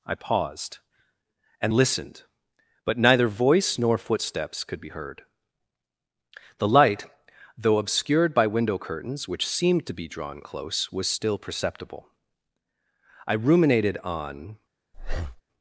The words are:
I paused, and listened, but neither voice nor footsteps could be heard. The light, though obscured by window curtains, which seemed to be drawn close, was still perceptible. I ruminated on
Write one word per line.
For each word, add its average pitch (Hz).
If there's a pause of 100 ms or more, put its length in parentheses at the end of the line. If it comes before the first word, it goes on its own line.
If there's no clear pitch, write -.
I 85
paused, 76 (800)
and 110
listened, 107 (600)
but 117
neither 120
voice 127
nor 117
footsteps -
could -
be 82
heard. 71 (1400)
The 104
light, 117 (520)
though 107
obscured 147
by 113
window 107
curtains, 120
which 87
seemed 180
to 92
be 85
drawn 73
close, -
was 95
still 104
perceptible. - (1160)
I 104
ruminated 117
on 80 (1000)